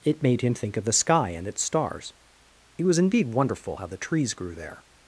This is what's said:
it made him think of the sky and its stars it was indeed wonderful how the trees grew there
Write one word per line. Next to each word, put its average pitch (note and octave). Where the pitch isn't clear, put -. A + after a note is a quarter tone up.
it D3+
made B2
him B2
think G#2
of G#2
the A2+
sky D3+
and E2+
its -
stars -
it E3+
was F3+
indeed F#3
wonderful A2
how F#2+
the F2+
trees D3
grew F2
there D2+